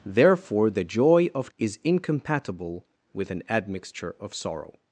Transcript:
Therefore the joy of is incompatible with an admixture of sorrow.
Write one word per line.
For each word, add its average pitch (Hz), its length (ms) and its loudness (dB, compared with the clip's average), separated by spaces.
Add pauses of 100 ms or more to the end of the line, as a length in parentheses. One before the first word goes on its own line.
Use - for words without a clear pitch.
Therefore 110 640 4
the 98 140 -2
joy 151 520 4
of 131 220 -6
is 107 260 -4
incompatible 139 1000 -4 (280)
with 98 180 -4
an 90 180 -6
admixture 95 720 -6
of - 140 -14
sorrow. - 400 -8 (180)